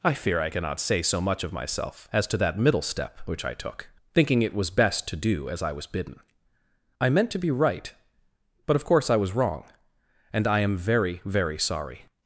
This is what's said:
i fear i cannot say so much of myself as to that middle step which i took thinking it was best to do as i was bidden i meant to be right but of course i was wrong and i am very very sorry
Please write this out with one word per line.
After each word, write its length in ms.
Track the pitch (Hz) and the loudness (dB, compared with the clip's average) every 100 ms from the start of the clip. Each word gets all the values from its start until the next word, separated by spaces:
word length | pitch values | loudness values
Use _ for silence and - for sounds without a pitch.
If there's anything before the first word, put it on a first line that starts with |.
i 100 | 175 | 0
fear 260 | 139 104 85 | 0 0 0
i 100 | 80 | 0
cannot 320 | 90 80 78 | -2 -4 -6
say 220 | - 90 | -2 0
so 180 | 82 90 | 0 0
much 240 | 92 95 | 0 -2
of 80 | 82 | -4
myself 560 | 80 62 - - - - | -6 -6 -6 -6 -10 -4
as 120 | 110 - | -2 0
to 100 | 101 | 0
that 200 | 90 90 | 0 4
middle 240 | 131 95 | 2 2
step 380 | - - 62 - - | -2 -6 -8 -8 -8
which 180 | 85 | -6
i 100 | 64 | -6
took 360 | 58 - - - _ _ | -8 -10 -10 -18 _ _
thinking 280 | - 147 123 | 0 4 4
it 120 | 110 | 2
was 160 | 104 90 | 0 0
best 380 | - 107 - - | 2 2 0 -6
to 60 | 82 | -4
do 340 | 113 80 67 | -2 -2 -4
as 120 | 85 | -4
i 100 | 82 | -4
was 160 | 73 - | -6 -6
bidden 320 | 95 73 - _ _ _ _ _ _ _ _ | -8 -8 -12 _ _ _ _ _ _ _ _
i 80 | 127 | 2
meant 220 | 156 233 | 4 2
to 80 | 190 | 0
be 120 | 175 | -2
right 420 | 127 151 92 - - _ _ _ _ _ _ - | 2 2 0 -10 -18 _ _ _ _ _ _ 0
but 100 | 143 | 0
of 100 | - | 4
course 240 | 170 - | 4 6
i 60 | 113 | 2
was 180 | 95 | 2
wrong 320 | 107 120 76 - _ _ _ _ _ _ | 0 0 -2 -12 _ _ _ _ _ _
and 140 | 107 107 | 0 2
i 120 | 107 | 2
am 180 | 101 98 | 2 0
very 440 | 92 117 92 87 | 2 2 2 -4
very 340 | 98 98 85 78 | -2 0 0 -2
sorry 480 | - 80 71 60 - _ | -4 -4 -6 -12 -20 _